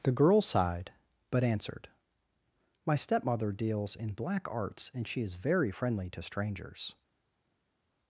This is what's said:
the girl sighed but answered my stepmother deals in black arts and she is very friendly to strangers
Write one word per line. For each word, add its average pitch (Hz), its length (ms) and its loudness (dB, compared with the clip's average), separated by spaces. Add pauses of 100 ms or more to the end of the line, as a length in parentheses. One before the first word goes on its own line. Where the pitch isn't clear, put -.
the 135 80 4
girl 156 300 6
sighed 87 500 0 (380)
but 123 140 4
answered - 460 -2 (960)
my 156 100 4
stepmother 123 580 0
deals 107 460 -2
in 107 160 -4
black 170 360 -4
arts - 460 -4
and 120 140 -4
she 127 140 -4
is 95 120 -4
very 127 360 2
friendly 101 400 -2
to 90 120 -10
strangers - 760 -6 (1120)